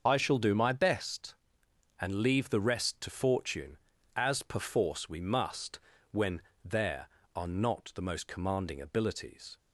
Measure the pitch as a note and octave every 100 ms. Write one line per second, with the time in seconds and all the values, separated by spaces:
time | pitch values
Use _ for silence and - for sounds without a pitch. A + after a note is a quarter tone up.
0 | B2+ C#3 - C3+ A2 G#2 A#2+ C3 F#3 A#2+
1 | - - - - _ _ _ _ _ _
2 | F#2 G2 A#2+ C3+ B2+ A2 G#2+ A#2 - -
3 | - - C3 B2 - - C#2 D2+ _ _
4 | _ - B2+ C#3 - - - A#2+ F2 C#2+
5 | - D#2+ F2+ B2 F#2 - - - _ _
6 | _ G#2 G2+ F2 - _ F#2 A2 G2+ C#2
7 | - _ _ E2+ F2 F2+ A#2 G#2+ - -
8 | F2+ D#2+ - - F#2 G2 F2+ C#2 C#2+ A2+
9 | A2 - - - - - _